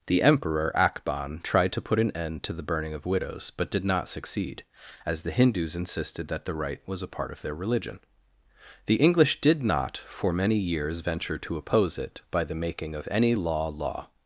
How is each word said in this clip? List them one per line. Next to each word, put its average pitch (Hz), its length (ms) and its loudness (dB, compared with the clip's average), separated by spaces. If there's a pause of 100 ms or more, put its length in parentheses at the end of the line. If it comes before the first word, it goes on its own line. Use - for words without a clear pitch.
The 90 160 2
Emperor 80 520 4
Akban 73 680 0
tried 92 300 4
to - 80 -2
put - 180 0
an 113 180 0
end 80 260 -4
to - 100 -4
the 82 100 -6
burning 78 300 -2
of 76 120 -8
widows, 87 500 -2
but 87 140 -2
did 95 160 -2
not 92 240 0
succeed. - 540 -4 (420)
As 80 180 -2
the 85 80 -4
Hindus 90 440 4
insisted 82 520 -4
that 78 180 -6
the 85 80 -4
rite 73 320 -4
was 92 160 -6
a 90 60 -6
part - 240 -6
of 85 100 -14
their 76 140 -4
religion, 104 440 -4 (840)
the 110 100 6
English 165 460 6
did 151 200 4
not 73 360 2
for - 340 -2
many 98 240 2
years 82 460 0
venture 82 360 -2
to - 200 -6
oppose 92 420 2
it - 220 -8 (100)
by 85 140 0
the 78 100 -6
making 80 400 -4
of 76 160 -8
any 117 240 2
law 82 360 0
law. 73 400 -6 (160)